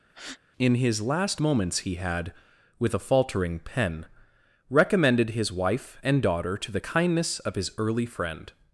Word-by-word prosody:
In 125 -1 +4
his 120 -3 +1
last 170 - 0
moments 130 - +1
he 95 -2 -5
had, 85 -1 -5 0.5
with 115 -1 0
a - - 0
faltering 100 -11 +1
pen, 80 -1 -3 0.6
recommended 135 - +5
his 110 -3 -1
wife 95 +8 -3
and 135 +1 +3
daughter 85 -1 0
to 110 - -7
the 95 - -3
kindness 165 - +1
of - - -6
his 95 -4 -3
early 110 +2 0
friend. 85 -9 -7
115 Hz, 150 wpm, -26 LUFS, 90-135 Hz, 0.6 s, recommended